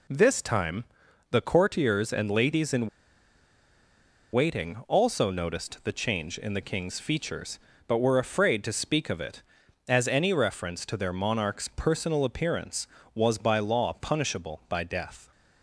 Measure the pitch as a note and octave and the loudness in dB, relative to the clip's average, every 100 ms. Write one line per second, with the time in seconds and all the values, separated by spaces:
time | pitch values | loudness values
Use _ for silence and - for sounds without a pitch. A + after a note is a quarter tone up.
0 | _ C#3+ A#3 - - A2 E2 F#2 - _ | _ 4 4 4 0 0 0 -4 -10 _
1 | _ _ _ A#2 - D#3+ G3 - B2+ G2+ | _ _ _ -2 4 4 4 2 2 2
2 | A2 - G#2+ G#2 C3 D#3 D3+ B2+ A2 _ | 0 -2 0 2 2 2 0 -2 -2 _
3 | _ _ _ _ _ _ _ _ _ _ | _ _ _ _ _ _ _ _ _ _
4 | _ _ _ A#2 D#3+ A2+ E2 G#2+ - E3+ | _ _ _ 2 2 0 -6 -8 0 2
5 | A#3 - A2 F2+ E2+ E2+ - - - - | 2 2 0 0 -2 -4 -8 -8 -8 -4
6 | - F#2 D#2 - G#2+ G2+ - G2 F2+ - | -2 -2 -4 -8 -6 -6 -4 -6 -6 -8
7 | - D#3 - D#2 - - _ _ - A#2 | -4 -4 -4 -8 -10 -14 _ _ -2 2
8 | B2+ C3 A#2+ - G3 A2 A2+ - - D#3 | 4 2 2 2 2 2 -2 -6 -2 -2
9 | - F2 C2+ - _ _ _ _ - B2+ | -2 -6 -6 -12 _ _ _ _ 2 2
10 | A2+ C3+ F#3 F3 G#2+ - F2+ F2 - G#2 | 4 2 2 2 0 0 -8 -8 -6 -4
11 | F#2+ F#2 G2+ A2+ G#2 - - - - D#3+ | -2 0 0 2 0 -2 -10 -2 0 0
12 | E3+ D#3 C3 - E3 A2+ - - - - | 0 0 0 -2 -2 -2 -4 -10 -10 -16
13 | - A2 A2+ G#2+ A2+ A2 G#2 A#2+ G2+ E2 | -12 2 2 4 2 2 2 0 0 -4
14 | - D#3 C#3 F#2 E2 D#2 _ F2 F2 F2+ | -2 0 0 -4 -8 -12 _ -4 -2 -6
15 | - - - _ _ _ | -6 -14 -20 _ _ _